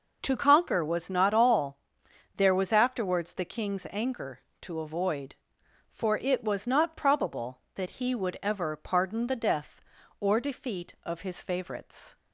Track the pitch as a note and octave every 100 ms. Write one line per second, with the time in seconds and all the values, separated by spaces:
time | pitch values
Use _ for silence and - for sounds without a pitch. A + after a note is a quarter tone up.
0 | _ _ - C4 C#4 D4+ F4 F#3+ D#3 E3+
1 | - F#3 G3 A3 B3 G3+ C#3+ - _ _
2 | _ _ _ - G3 F#3 F#3+ G#3+ B3 -
3 | G3 F3+ E3+ - F3+ - G#3 G3 - G#3
4 | B3 B3+ C3+ F3+ _ _ - D#3+ D#3 D#3+
5 | F#3 C#3+ C#3 - _ _ _ _ _ -
6 | A3 G#3+ C4 C4 G#3+ G3+ A#3+ C4+ E4 -
7 | C#4 C#4+ F#3 C3+ A#2+ - _ - F#3 -
8 | B3+ B3 F#3 - G3+ G3 D#3+ D3+ - F3+
9 | F#3 A3 A#3+ C4 A3 D3+ - - _ -
10 | - _ G3+ G#3+ C#4 C4 B3+ F#3 E3+ -
11 | - E3+ G3 F3 - F3+ F3+ B2+ - -
12 | - _ _